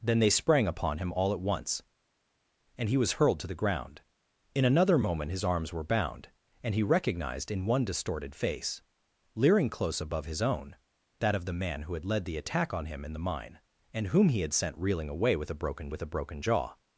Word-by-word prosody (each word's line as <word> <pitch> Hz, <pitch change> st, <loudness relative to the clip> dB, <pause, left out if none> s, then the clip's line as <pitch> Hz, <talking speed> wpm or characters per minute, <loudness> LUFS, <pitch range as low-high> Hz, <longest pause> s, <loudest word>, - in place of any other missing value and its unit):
Then 115 Hz, 0 st, +3 dB
they 110 Hz, -2 st, +7 dB
sprang -, -, +5 dB
upon 75 Hz, -, -2 dB
him 90 Hz, +1 st, -4 dB
all 95 Hz, +2 st, +1 dB
at 105 Hz, -, -2 dB
once, 95 Hz, -2 st, -1 dB, 0.9 s
and 115 Hz, -3 st, -2 dB
he 135 Hz, -, +2 dB
was 120 Hz, -7 st, +4 dB
hurled -, -, +3 dB
to -, -, -6 dB
the -, -, -6 dB
ground. -, -, -2 dB, 0.5 s
In 135 Hz, -2 st, +3 dB
another 170 Hz, +6 st, +6 dB
moment 85 Hz, -8 st, -1 dB
his 95 Hz, -1 st, -3 dB
arms 85 Hz, -1 st, 0 dB
were 80 Hz, -2 st, -5 dB
bound, 110 Hz, +3 st, -1 dB, 0.3 s
and 115 Hz, -5 st, -2 dB
he 110 Hz, -, +2 dB
recognized 85 Hz, -, 0 dB
in 95 Hz, -1 st, -3 dB
one 125 Hz, +2 st, +3 dB
distorted 95 Hz, -4 st, -4 dB
face, -, -, -3 dB, 0.5 s
leering -, -, +5 dB
close -, -, -2 dB
above 80 Hz, -1 st, -4 dB
his 80 Hz, -1 st, -4 dB
own, -, -, -1 dB, 0.4 s
that 105 Hz, -1 st, +2 dB
of 90 Hz, -3 st, -3 dB
the 95 Hz, -, -4 dB
man 85 Hz, -4 st, -4 dB
who 85 Hz, +3 st, -7 dB
had 80 Hz, -, -7 dB
led 105 Hz, -2 st, -1 dB
the 80 Hz, -3 st, -5 dB
attack 75 Hz, -, -1 dB
on 75 Hz, -, -4 dB
him 75 Hz, -2 st, -9 dB
in 75 Hz, -, -9 dB
the 80 Hz, -, -8 dB
mine, 90 Hz, +2 st, -5 dB, 0.3 s
and 110 Hz, -3 st, -3 dB
whom 190 Hz, 0 st, +6 dB
he 110 Hz, -7 st, 0 dB
had 75 Hz, -3 st, -2 dB
sent -, -, +1 dB
reeling 90 Hz, -5 st, -1 dB
away 75 Hz, -, +2 dB
with -, -, -6 dB
a -, -, -7 dB
broken 70 Hz, -, -5 dB
with 75 Hz, +3 st, -8 dB
a 75 Hz, -, -7 dB
broken 70 Hz, -, -6 dB
jaw. -, -, 0 dB
90 Hz, 220 wpm, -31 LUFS, 80-110 Hz, 0.9 s, they